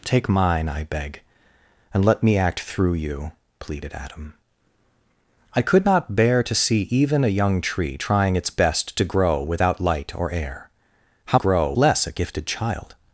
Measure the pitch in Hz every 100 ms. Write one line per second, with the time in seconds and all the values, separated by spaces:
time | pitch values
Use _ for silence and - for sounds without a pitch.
0 | - 123 123 95 92 82 80 73 78 76
1 | 73 - _ _ _ _ _ _ _ 98
2 | 98 107 113 101 90 - - - 92 85
3 | 76 71 76 - _ _ - 73 71 80
4 | 76 - 76 _ _ _ _ _ _ _
5 | _ _ _ _ _ 127 - 190 196 185
6 | - 101 117 123 120 - - 110 90 123
7 | 143 147 123 98 101 92 - - 78 67
8 | - 104 98 92 - - 85 - - -
9 | 92 95 90 71 73 85 90 - 87 78
10 | 71 - 87 85 71 - - _ _ _
11 | _ _ - 131 95 90 73 80 147 -
12 | - - 87 - 78 - 113 98 - -
13 | _